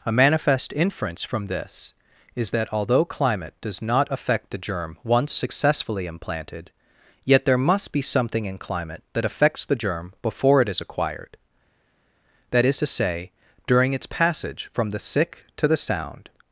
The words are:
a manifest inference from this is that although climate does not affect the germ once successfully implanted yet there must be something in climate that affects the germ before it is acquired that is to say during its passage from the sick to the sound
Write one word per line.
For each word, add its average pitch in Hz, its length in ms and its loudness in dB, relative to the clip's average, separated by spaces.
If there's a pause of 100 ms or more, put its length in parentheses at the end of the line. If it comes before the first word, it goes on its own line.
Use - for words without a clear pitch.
a 113 80 -2
manifest 135 600 2
inference 143 500 -2
from 104 220 -4
this - 480 -6 (400)
is 117 160 0
that 110 240 -2
although 110 320 2
climate 104 560 -2
does 107 220 -4
not 120 280 0
affect - 380 -2
the - 80 -6
germ 87 460 -6
once 120 280 2
successfully - 760 0
implanted 82 640 -8 (520)
yet 135 220 4
there 131 120 4
must 160 340 0
be 143 100 -2
something 117 440 0
in 95 120 -8
climate 87 460 -8 (100)
that 113 120 -2
affects - 380 0
the - 120 0
germ 90 380 -4 (100)
before 135 380 4
it 104 80 2
is 92 120 -2
acquired - 560 -6 (1120)
that 123 140 4
is 135 120 2
to - 120 0
say 90 420 0 (380)
during 127 240 4
its 135 140 -4
passage - 680 -2
from 110 180 0
the 104 80 -4
sick - 460 0 (120)
to 151 120 2
the 156 100 4
sound 76 500 -2 (240)